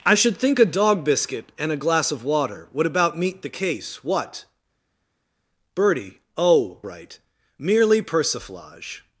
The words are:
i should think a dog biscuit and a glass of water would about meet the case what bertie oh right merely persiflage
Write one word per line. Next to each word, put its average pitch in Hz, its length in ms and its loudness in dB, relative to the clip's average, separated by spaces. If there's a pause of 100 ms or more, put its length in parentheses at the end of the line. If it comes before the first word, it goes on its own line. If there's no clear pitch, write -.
i 190 100 6
should 214 220 2
think 269 200 2
a 240 80 8
dog 196 380 2
biscuit 131 560 -2
and 156 120 -4
a 151 60 -4
glass 151 340 0
of 123 120 -6
water 123 500 -2
would 156 140 0
about 165 300 0
meet 185 260 -4
the 139 60 -8
case - 540 -8
what 151 420 -6 (1300)
bertie 151 440 0 (160)
oh 151 440 4
right 87 360 -14 (400)
merely 214 440 2
persiflage - 1040 -6 (140)